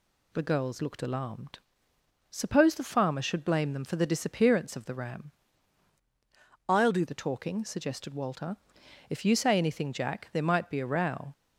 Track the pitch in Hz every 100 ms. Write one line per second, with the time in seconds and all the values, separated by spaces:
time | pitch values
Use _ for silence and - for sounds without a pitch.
0 | _ _ _ 165 151 151 131 120 151 -
1 | 127 131 127 107 143 - _ _ _ _
2 | _ _ _ - - 285 320 - 269 247
3 | 185 139 135 170 160 160 147 139 135 165
4 | 165 165 - - 226 214 - - 113 127
5 | 123 123 147 _ _ _ _ _ _ _
6 | _ _ _ _ _ _ - 190 233 185
7 | 165 - 151 127 170 196 214 175 143 127
8 | - 139 135 127 156 214 _ _ - -
9 | - 147 196 226 254 196 165 - 143 -
10 | 131 - - 165 156 175 - 139 127 151
11 | 175 - 143 - _